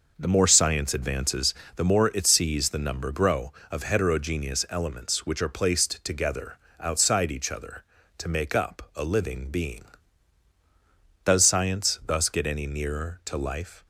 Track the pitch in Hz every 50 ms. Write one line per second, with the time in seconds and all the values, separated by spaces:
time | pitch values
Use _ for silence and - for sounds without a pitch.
0 | _ _ _ - 76 87 95 95 92 87 - - 85 80 80 73 71 69 - 67
1 | 65 69 67 65 65 - - 65 64 - - - - - - - 87 90 98 107
2 | 110 107 - 101 92 - - - 87 80 76 73 69 - - 76 76 69 65 65
3 | 65 67 71 85 95 95 80 65 62 - _ - - - - 80 - - 101 107
4 | 95 87 80 78 71 78 80 76 71 67 65 - - - - 90 85 78 69 60
5 | 57 - - - - 80 78 - 85 76 - - 98 92 87 - - - - -
6 | _ - 82 71 - 73 65 - - - - _ _ _ _ - - 85 80 -
7 | - - 117 101 90 78 69 65 - - - - - - - - _ _ _ _
8 | _ _ _ - - 85 82 80 76 73 - 117 85 - - - - _ _ 73
9 | 76 80 98 110 90 69 64 64 65 67 69 87 85 71 57 - - - - _
10 | _ _ _ _ _ _ _ _ _ _ _ _ _ _ _ _ _ _ _ _
11 | _ _ _ _ _ - 92 95 95 - - 92 92 95 95 98 98 - - -
12 | - - 78 80 80 - - 82 76 76 73 76 73 71 71 73 73 73 73 73
13 | 80 85 87 - _ - - 71 69 67 69 76 - - - - _